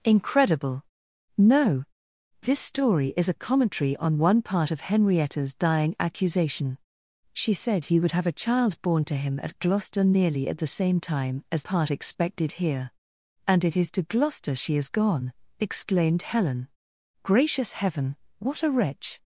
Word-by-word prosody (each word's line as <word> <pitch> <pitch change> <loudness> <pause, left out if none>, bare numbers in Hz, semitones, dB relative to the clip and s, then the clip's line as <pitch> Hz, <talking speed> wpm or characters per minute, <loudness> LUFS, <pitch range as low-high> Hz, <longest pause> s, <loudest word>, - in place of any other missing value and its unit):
"Incredible. 175 - +2 0.5
No! 210 - +5 0.6
this 265 +5 +2
story 180 - +2
is 175 +1 +2
a 180 - -1
commentary 220 - 0
on 160 -2 0
one 180 +9 +4
part 175 -8 -1
of 155 - -4
Henrietta's 165 -9 +1
dying 160 0 0
accusation. 160 -6 -1 0.5
She 215 - +1
said 200 - 0
he 170 +2 +3
would 170 -1 0
have 180 +1 0
a 175 - +1
child 230 +3 0
born 165 -4 +1
to 150 -1 -3
him 140 0 -3
at - - -9
Gloucester 195 +2 0
nearly 180 -8 +2
at - - -4
the 155 - -3
same 180 +4 +2
time 140 -5 -4
as 160 -3 -2
part 160 -1 -1
expected 170 +3 -2
here." 135 -7 -3 0.6
"And 185 -2 +4
it 170 0 0
is 175 -2 +2
to 185 - 0
Gloucester 230 - -1
she 150 +4 -1
is 145 -2 0
gone!" 165 - -1 0.3
exclaimed 175 -5 +1
Helen. 135 - -2 0.6
"Gracious 255 +4 +2
heaven, 145 -8 -3 0.2
what 285 +7 -3
a 305 - +2
wretch!" 215 - -2
170 Hz, 155 wpm, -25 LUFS, 145-205 Hz, 0.6 s, No